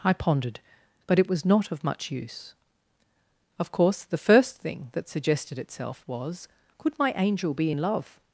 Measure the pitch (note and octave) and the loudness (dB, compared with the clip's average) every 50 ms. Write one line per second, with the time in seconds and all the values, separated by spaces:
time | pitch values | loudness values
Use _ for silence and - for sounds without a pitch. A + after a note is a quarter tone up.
0 | - F#3+ F#3 - - F3+ D3+ C#3 A#2+ B2 G#2+ - _ _ - _ _ _ _ _ | 2 2 0 2 2 2 2 2 0 -4 -10 -12 _ _ -20 _ _ _ _ _
1 | _ - F#3 F3+ F#3 F#3 F#3 D#3 - F#3 G3+ A3 G3+ - E3 C#3+ - D3+ - - | _ 2 2 2 4 2 -2 -2 2 4 4 4 2 -2 -6 -6 -4 -6 -6 -6
2 | - - C#3 B2+ B2 A#2+ - - - - - _ _ _ _ _ _ _ _ _ | -8 -8 -8 -8 -8 -10 -14 -18 -18 -20 -20 _ _ _ _ _ _ _ _ _
3 | _ _ _ _ _ _ _ _ _ _ _ - F3 - - - F3 F3+ G3+ - | _ _ _ _ _ _ _ _ _ _ _ -6 -6 -4 2 4 4 4 4 0
4 | - _ - D#3 - - G#3 B3 B3+ - - _ - D#3 - - C#3 A#2+ - E3 | -6 _ -6 -2 4 8 8 8 8 4 -8 _ -8 -8 -8 -8 -14 -8 -8 -10
5 | D#3+ - - D#3 C3+ D#3 D3+ C#3+ - - C3 B2 B2 _ - - B2+ A#2 A#2 - | -10 -6 -8 -2 0 0 0 0 -2 -10 -10 -12 -12 _ -10 -10 -8 -8 -8 -10
6 | _ - B2 A#2+ B2+ D#3 F3 - - _ _ _ _ _ _ _ - D4+ - - | _ -10 -8 -8 -8 -8 -10 -12 -14 _ _ _ _ _ _ _ -4 -4 -2 0
7 | C#4 C4 - - F#3+ G#3 G3+ F3 - E3 C#3 C#3+ D#3+ D#3+ D3 C#3+ D#3+ G3 A3 F3+ | -2 -2 0 0 0 0 0 0 -2 -2 -2 0 0 0 0 -2 -2 -2 -2 -4
8 | D3 - - _ _ _ | -6 -10 -18 _ _ _